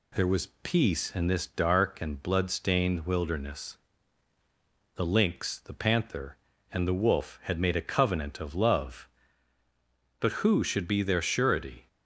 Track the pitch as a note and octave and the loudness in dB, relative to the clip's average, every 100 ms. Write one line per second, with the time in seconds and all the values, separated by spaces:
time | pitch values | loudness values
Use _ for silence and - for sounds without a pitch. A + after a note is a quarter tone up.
0 | _ - F#2 F#2 - _ - F3 B2 E2 | _ 0 2 2 -2 _ -2 2 4 2
1 | - F#2+ F2 F2+ - - E2 F#2 F#2+ - | -2 0 0 0 -2 0 4 4 2 -2
2 | D#2+ C#2+ - F#2+ F#2 - - F#2 F2+ F2+ | -6 -6 0 0 0 -4 0 2 2 -2
3 | D#2+ F2+ E2 D#2 C#2+ D2 - - _ _ | -2 -2 0 -4 -6 -10 -14 -16 _ _
4 | _ _ _ _ _ _ _ _ _ - | _ _ _ _ _ _ _ _ _ -4
5 | F2 G#2 F#2 - - - - E2 A2 A#2 | 0 2 2 -2 -10 -10 -12 -2 2 2
6 | - D2 C#2 - _ _ _ F#2+ F2+ F#2 | 0 -8 -10 -16 _ _ _ -2 0 2
7 | A2 D#2+ - - - E2+ F2+ E2 - - | 2 2 0 -12 -6 0 0 0 -2 0
8 | B2+ E2+ D2 - D#2 E2 A2+ F2 C2+ - | 0 0 -4 -8 -8 -2 0 0 -2 -14
9 | - _ _ _ _ _ _ _ _ _ | -20 _ _ _ _ _ _ _ _ _
10 | _ _ A2+ - G#3+ F#3 F#2 G#2 F2 G2+ | _ _ -2 2 2 2 2 -2 0 0
11 | G2 F2+ - - C3 F#2 D2 - _ _ | 2 0 0 0 0 0 -4 -14 _ _